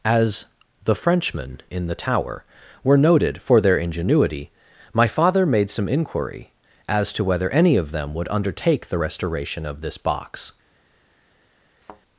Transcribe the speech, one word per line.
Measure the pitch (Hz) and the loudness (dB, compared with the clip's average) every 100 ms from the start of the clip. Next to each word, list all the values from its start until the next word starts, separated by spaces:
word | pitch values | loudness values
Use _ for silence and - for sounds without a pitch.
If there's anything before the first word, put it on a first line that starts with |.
As | 107 117 113 104 - _ _ _ | 2 2 2 -2 -8 _ _ _
"the | - | -2
Frenchmen" | 104 170 175 - 80 65 65 _ | 0 2 0 -2 -8 -10 -14 _
in | 90 85 | -6 -4
the | |
Tower | 85 - 117 64 52 _ - - - | -4 -2 -2 -2 -10 _ -20 -20 -6
were | 127 139 | 2 4
noted | 151 165 80 73 | 6 4 2 -2
for | - 120 | 4 4
their | 98 85 | 6 2
ingenuity, | 85 82 90 156 - 73 73 _ _ _ - | 0 -2 0 2 2 -2 -10 _ _ _ -4
my | 113 117 | 0 0
father | - 175 185 | 2 2 2
made | 180 110 101 | 2 2 0
some | - 95 | -2 -2
inquiry | 113 - 80 62 50 - _ _ _ - | -2 -2 -4 -6 -10 -16 _ _ _ -4
as | 104 101 | -2 -2
to | - | -2
whether | 92 87 90 | 0 0 0
any | 147 180 113 | 4 4 4
of | 76 | 0
them | 76 73 | -4 -4
would | 78 87 | -6 -4
undertake | 104 98 92 170 160 - | -2 -4 -2 -2 -2 -2
the | 87 | -4
restoration | 80 - 90 80 71 - 78 | -4 -4 -4 -4 -6 -8 -8
of | 69 | -8
this | 82 - | -10 -4
box. | - 76 - - - _ _ _ _ _ _ _ _ _ _ _ _ _ - - _ | -4 -4 -8 -10 -12 _ _ _ _ _ _ _ _ _ _ _ _ _ -20 -20 _